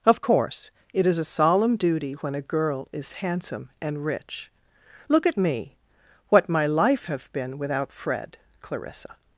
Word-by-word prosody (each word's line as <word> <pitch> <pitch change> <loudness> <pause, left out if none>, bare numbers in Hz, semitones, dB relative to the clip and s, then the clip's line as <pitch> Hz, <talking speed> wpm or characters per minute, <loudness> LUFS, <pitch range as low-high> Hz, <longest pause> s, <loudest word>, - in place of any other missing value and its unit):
"Of 230 0 +7
course; - - +1 0.2
it 190 - +2
is 180 -2 +4
a 160 - -1
solemn 180 +10 +4
duty 160 -8 0
when 145 0 -6
a 140 - -3
girl 145 -2 -2
is 145 -2 -7
handsome 175 -7 -5
and 150 -1 -5
rich. 155 - -6 0.6
Look 315 +3 +5
at 340 - +1
me: 155 - -1 0.5
what - - +7
my 155 -3 +2
life 210 - +3
have 140 -5 -7
been 135 0 -5
without 140 -1 -2
Fred, - - -5 0.2
Clarissa? - - -10
155 Hz, 160 wpm, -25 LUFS, 140-185 Hz, 0.6 s, Of